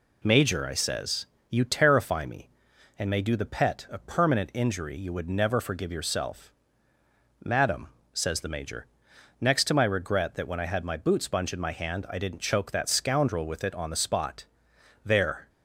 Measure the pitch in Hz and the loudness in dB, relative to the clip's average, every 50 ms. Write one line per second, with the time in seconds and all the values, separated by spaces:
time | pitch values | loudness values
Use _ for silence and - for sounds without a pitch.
0 | _ _ _ _ - 107 110 135 151 123 - 73 67 65 67 - - - 64 53 | _ _ _ _ 4 6 8 8 8 6 2 -2 -4 -4 -4 -4 -2 -2 -4 -4
1 | 52 - - - - _ _ _ _ _ - 117 123 - - - 156 147 143 123 | -4 -4 -6 -6 -6 _ _ _ _ _ 0 0 0 0 4 6 6 8 8 6
2 | - - 90 80 73 64 57 50 - _ _ _ _ _ _ _ - _ _ - | 4 2 -2 -2 -2 -6 -10 -12 -16 _ _ _ _ _ _ _ -20 _ _ -4
3 | 104 98 101 101 98 110 117 104 104 - - - 147 113 - - - - - - | -2 0 0 0 2 2 2 2 0 -4 0 0 0 0 0 -4 -12 -14 -14 -14
4 | - - - - 175 165 135 104 92 - - 123 120 123 101 92 80 73 69 85 | -12 -4 2 2 4 4 4 2 0 -2 -2 0 0 0 0 -2 -6 -8 -8 -8
5 | 98 90 87 90 80 82 92 98 107 107 123 120 - - 98 82 98 85 87 80 | -6 -4 -4 -4 -4 -2 2 2 2 2 2 0 -2 -2 -6 -6 -6 -6 -6 -6
6 | 76 - - 92 69 53 - - - - _ _ _ _ _ _ _ _ _ _ | -4 -2 -2 -2 -4 -4 -8 -12 -20 -20 _ _ _ _ _ _ _ _ _ _
7 | _ _ _ _ _ _ _ _ - - 117 131 139 113 78 60 - - _ _ | _ _ _ _ _ _ _ _ -4 0 2 2 4 2 2 -4 -6 -16 _ _
8 | _ _ _ - - 90 82 - - 78 78 71 69 - 60 57 - _ _ _ | _ _ _ -4 -2 -2 -2 -4 -6 -6 -6 -6 -8 -8 -10 -12 -12 _ _ _
9 | _ _ - - - _ _ _ 113 127 135 - - - 156 143 123 104 98 95 | _ _ -20 -20 -20 _ _ _ 0 0 2 2 0 2 4 4 4 4 2 -2
10 | 90 - 104 95 85 82 - - 85 - 87 87 85 82 101 92 85 87 82 80 | -2 0 0 0 0 0 -4 -6 -6 -4 -4 -4 -4 -2 -4 -4 -2 -4 -6 -2
11 | - - 196 170 - - - 92 90 - - 87 87 80 82 - 85 80 85 95 | 2 2 2 2 0 -2 -2 -2 -2 -2 -4 -4 -4 -4 -4 -4 -4 -4 -4 -6
12 | - - 92 92 98 95 - 87 - - - 101 95 - - 90 - - - - | -6 -6 -6 -4 -4 -4 -6 -6 -4 0 0 0 0 -2 -4 -4 -2 0 -2 -2
13 | - 131 131 147 147 127 - 85 80 80 80 - - 98 - 87 82 80 80 - | 0 0 0 2 2 2 0 -2 -2 -4 -4 -4 -4 -4 -4 -4 -6 -6 -4 -4
14 | - - 113 92 78 65 - - - _ _ _ _ _ _ _ _ - _ _ | -2 0 0 -2 -2 -4 -8 -14 -20 _ _ _ _ _ _ _ _ -20 _ _
15 | _ 104 107 104 92 78 - - - _ _ _ | _ 4 4 4 4 2 -2 -8 -12 _ _ _